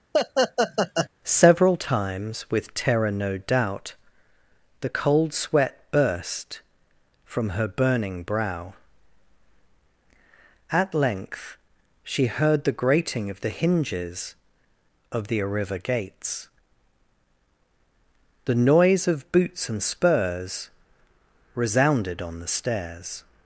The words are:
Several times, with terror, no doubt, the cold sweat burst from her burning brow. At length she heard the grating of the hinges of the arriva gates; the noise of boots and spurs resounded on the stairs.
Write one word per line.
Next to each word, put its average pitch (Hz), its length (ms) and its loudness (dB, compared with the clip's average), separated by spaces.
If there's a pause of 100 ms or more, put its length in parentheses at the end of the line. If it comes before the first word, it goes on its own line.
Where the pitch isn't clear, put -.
(1200)
Several 175 520 6
times, 104 720 -4
with - 220 -2
terror, 113 360 0
no 101 280 -2
doubt, 101 580 -2 (840)
the 131 80 -4
cold 151 460 2
sweat - 580 0
burst - 720 -2 (640)
from 113 260 -4
her 107 180 -2
burning 104 560 -2
brow. 95 500 -4 (2000)
At 185 240 0
length 117 600 -2 (440)
she - 240 0
heard 151 380 0
the 139 80 2
grating 127 580 0
of 98 120 -10
the 110 80 -4
hinges 104 840 -2 (760)
of 107 160 -4
the 113 100 0
arriva 101 400 -2
gates; - 720 -6 (2000)
the 123 100 0
noise 170 500 6
of 156 240 -2
boots - 400 0
and 107 100 -4
spurs 95 920 -2 (840)
resounded 117 680 0
on 85 200 -8
the 85 100 -10
stairs. 90 720 -8 (240)